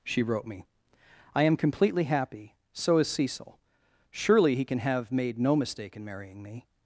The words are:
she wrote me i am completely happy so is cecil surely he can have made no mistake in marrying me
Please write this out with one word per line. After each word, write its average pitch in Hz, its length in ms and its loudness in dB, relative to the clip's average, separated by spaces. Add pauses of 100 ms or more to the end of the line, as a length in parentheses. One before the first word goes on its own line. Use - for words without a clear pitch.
she - 200 -2
wrote 113 240 -2
me 95 180 -14 (680)
i 143 80 4
am 160 120 6
completely 170 500 0
happy 127 500 -4 (180)
so - 240 2
is 151 100 2
cecil - 520 -6 (500)
surely 185 460 4
he 131 100 -2
can 127 140 -2
have 127 320 -2
made 123 260 -2
no 131 180 4
mistake 113 400 -4
in 104 80 -12
marrying 98 380 -14
me 107 240 -14 (200)